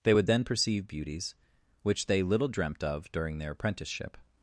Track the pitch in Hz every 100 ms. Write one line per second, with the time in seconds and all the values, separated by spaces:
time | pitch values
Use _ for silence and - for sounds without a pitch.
0 | - 107 95 117 123 117 - 104 98 76
1 | 73 78 - - _ _ _ _ 104 101
2 | - 95 90 110 139 107 80 76 76 76
3 | 82 82 80 78 76 73 110 98 - -
4 | - - - _